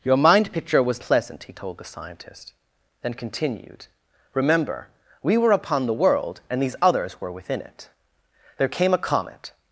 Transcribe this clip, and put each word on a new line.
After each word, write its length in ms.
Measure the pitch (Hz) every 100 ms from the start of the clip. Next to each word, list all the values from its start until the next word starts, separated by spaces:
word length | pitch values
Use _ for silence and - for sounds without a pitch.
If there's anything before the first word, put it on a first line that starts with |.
"Your 140 | 127 131
mind 340 | 156 202 214
picture 300 | 170 - 147
was 220 | 123 123
pleasant," 460 | - 131 - 78
he 80 | -
told 260 | 92 95 87
the 60 |
scientist; 680 | 90 - 82 87 - - - _ _ _ _ _
then 120 | 123
continued: 720 | 120 117 - 151 110 - - - _ _ _ _
"Remember, 560 | 135 135 165 135 64 - _ _ _
we 140 | 147 233
were 160 | 233
upon 340 | 202 - 143 123
the 60 |
world, 460 | 113 180 98 - 92 _
and 140 | 127
these 140 | 135 123
others 400 | 185 127 92 -
were 120 | 92
within 280 | 90 - 127
it. 300 | - - - _ _ _ _ _ _ -
There 120 | 131
came 260 | - 185
a 40 | 180
comet. 540 | - 127 90 - - _ _